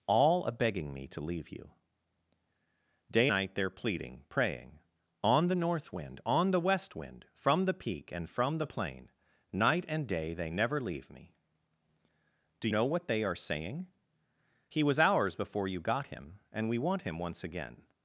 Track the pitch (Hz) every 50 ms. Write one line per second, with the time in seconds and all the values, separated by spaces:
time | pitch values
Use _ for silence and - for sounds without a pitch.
0 | _ - 101 113 135 156 175 180 - - 117 117 123 113 98 95 78 73 69 67
1 | 67 69 - 78 76 80 87 82 76 - - - - - _ _ _ _ _ _
2 | _ _ _ _ _ _ _ _ _ _ _ _ _ _ _ _ _ _ _ _
3 | _ _ - 113 123 139 104 98 98 92 - 101 95 92 - - - 117 92 80
4 | - 62 65 69 - _ - 143 127 98 71 60 62 64 76 78 _ _ _ _
5 | _ _ _ _ - 104 120 147 170 180 185 180 170 170 170 156 - - - 90
6 | 76 65 65 - - 110 127 156 180 190 185 175 165 185 190 185 - - - 85
7 | 73 65 - - - _ _ _ - 139 147 180 190 185 185 - - 120 92 71
8 | - - 71 87 82 82 - - 123 139 156 160 151 139 - 127 98 76 65 64
9 | 65 - _ _ _ _ _ _ _ _ - 95 110 123 151 180 - - 151 156
10 | 143 107 92 82 80 80 85 85 85 80 82 95 113 120 147 147 127 101 82 67
11 | - _ - 64 - - _ _ _ _ _ _ _ _ _ _ _ _ _ _
12 | _ _ _ _ _ _ _ _ _ _ _ _ - 113 104 107 113 135 160 175
13 | - - 117 110 107 98 87 - - - 82 76 80 90 127 170 185 - _ _
14 | _ _ _ _ _ _ _ _ _ _ _ _ _ _ - 156 151 147 135 143
15 | 160 185 202 156 104 95 - - 101 - - 104 98 95 92 90 80 110 117 135
16 | 143 - - 60 67 76 92 98 _ _ - 107 110 110 120 117 131 175 190 185
17 | - 95 80 82 87 85 82 - - 82 80 87 69 58 60 58 _ _ _ _